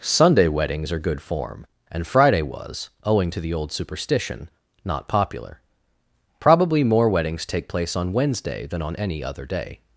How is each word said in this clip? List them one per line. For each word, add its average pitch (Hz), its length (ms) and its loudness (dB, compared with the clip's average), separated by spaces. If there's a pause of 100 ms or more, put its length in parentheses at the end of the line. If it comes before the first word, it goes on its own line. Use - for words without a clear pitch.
Sunday 139 440 6
weddings 76 440 -2
are 85 60 -2
good 78 240 -4
form, - 460 -8 (260)
and 85 160 -6
Friday 127 340 6
was, - 460 -8 (160)
owing 101 260 2
to 92 100 -6
the 82 120 -4
old 78 200 -4
superstition, - 760 -6 (360)
not 87 240 -4
popular. 60 520 -2 (800)
Probably 160 460 4
more 113 260 4
weddings 82 340 0
take - 240 -6
place 87 280 -4
on 90 160 -2
Wednesday 113 560 -2
than 87 120 -4
on 80 140 -4
any 82 300 -4
other 67 200 -8
day. 69 360 -8 (160)